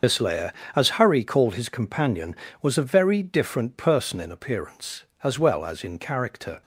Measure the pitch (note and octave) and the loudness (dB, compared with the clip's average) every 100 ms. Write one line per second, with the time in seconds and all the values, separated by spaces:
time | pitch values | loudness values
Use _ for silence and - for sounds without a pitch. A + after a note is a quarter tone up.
0 | B2 - G#2 E2+ E2+ - - - B2+ - | 2 2 0 -2 -4 -10 -4 0 2 4
1 | A3 C#3+ G#2 C#3 A#2+ F#2 A#2 - A2 - | 4 4 2 2 2 0 -8 -4 -4 0
2 | C#3+ F2+ E2 - - - D3 C#3+ C3+ F#3+ | 0 0 -4 -10 -16 -4 0 0 4 4
3 | F#3 G#3 F#3 D#3+ B2+ C3+ A#2 - - C#3+ | 4 2 0 0 0 -2 -4 0 2 2
4 | - F#2 E2 E2+ - G#2+ C#2+ - - - | 0 -8 -8 -10 -6 -6 -6 -12 -14 -14
5 | _ _ C#3 C3+ D#3+ D#2+ D#2+ E2 F#2+ F2 | _ _ -4 4 4 4 -4 -8 -8 -8
6 | - C3 B2 - - D#2+ | -4 -4 -4 -6 -12 -10